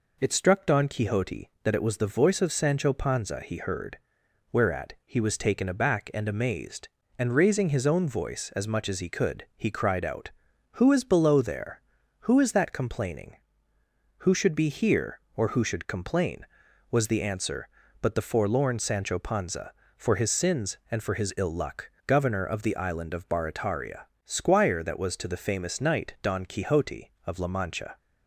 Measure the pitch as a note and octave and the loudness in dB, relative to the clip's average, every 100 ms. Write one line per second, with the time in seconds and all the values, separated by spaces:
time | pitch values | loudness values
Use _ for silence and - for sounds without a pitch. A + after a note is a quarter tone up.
0 | _ _ C3 - - G3 - C#3+ C#3+ - | _ _ -2 2 4 4 4 2 2 0
1 | G#2+ G#2 F#2 - - _ A2 G#2+ A2+ G#2 | 0 2 0 -6 -12 _ 0 2 0 0
2 | G#2 A2 D#3 F#3+ F3 - D3+ C#3 C#3+ C3+ | -2 4 4 4 0 2 0 2 0 0
3 | C#3 B2+ G2+ C2 - E2+ - F2 - - | 0 0 -2 -8 -8 -8 -4 -6 -6 -12
4 | _ _ _ _ _ A#2+ G#2+ C#2 - - | _ _ _ _ _ 2 2 0 -8 -16
5 | _ B2 A2 - A2 G2 F#2+ F#2 C3 G#2+ | _ -2 0 0 0 0 -4 0 0 0
6 | - - G#2+ G#2 B2 F2 - - - _ | -4 -6 -4 -2 -2 -2 -8 -14 -18 _
7 | _ - B2 B2+ G3 G#3 F#3 C#3+ C3+ F3 | _ -4 2 4 4 4 2 2 4 2
8 | E3+ G#2 B1 - - G2 G#2 A2 - F#2+ | 2 -2 -4 -8 -6 -6 -2 -2 -2 -4
9 | F2+ - G#2 - - _ A2 - G#2 F#2 | -6 -2 -2 -2 -14 _ -6 0 0 0
10 | E2 - - - _ _ _ - B3+ C#4 | -2 -6 -12 -20 _ _ _ 4 6 6
11 | - F3+ D#3 C#3+ A2+ C#2 - - _ _ | 4 4 6 4 2 -6 -10 -14 _ _
12 | _ _ - C4 C4 G3+ E3+ - B2 - | _ _ 4 6 6 2 0 -2 -6 -4
13 | F#2+ D2 G1+ - _ _ _ _ _ _ | -4 -6 -14 -20 _ _ _ _ _ _
14 | _ _ F3+ F#3 G3 D#3 D#3 - A3+ G#2 | _ _ 2 4 2 2 -2 0 2 2
15 | A#1 - _ - A2+ B2+ A2 F2+ - F#2+ | 0 -12 _ -2 0 2 0 -4 -6 -8
16 | F2 E3+ C#3+ C2 - _ _ _ _ A#2+ | -2 -2 -2 -4 -18 _ _ _ _ 0
17 | A2 A2+ G#2 F#2 - C2+ - _ _ _ | 2 0 0 -4 -6 -8 -10 _ _ _
18 | A2+ A2 - A#2 G2+ B2 C#3 A#2 - G#2 | -2 -2 0 2 2 2 0 -2 -2 -4
19 | G2 F2+ - G#2+ F2 - - _ _ _ | -2 -4 -2 -4 -4 -10 -12 _ _ _
20 | - G#2 A2+ - F3 D#3+ G2 - _ A2+ | 2 2 2 2 0 0 -4 -10 _ -6
21 | - G#2 G2 - F#2 E2+ D2 - - _ | -4 -4 -4 -2 -4 -2 -6 -8 -18 _
22 | - C#3 C#3 G2+ F#2 G#2+ A2 - F#2 E2 | 0 2 2 -2 -2 -2 -2 -2 -4 -4
23 | E2 F2 - E2+ D#2+ - G#2 D#2+ A1+ G1+ | -6 -8 -4 -2 -2 -4 -6 -6 -8 -12
24 | - _ _ - - F#3+ F#3+ E2+ E2 - | -18 _ _ -4 2 4 4 0 -4 -4
25 | F#2 - F2+ F2+ - F#2+ F2 - C#3+ C3+ | -4 -4 -6 -4 -4 -4 -4 -4 -2 -2
26 | - - G#2 F#2+ F#2 - F#2+ D3 - A1 | -4 -6 -4 -4 -6 -6 2 2 2 -8
27 | - _ - F2 F2 F#2+ F2 - - - | -16 _ -10 -6 -4 -2 -4 -6 -10 -14
28 | _ _ | _ _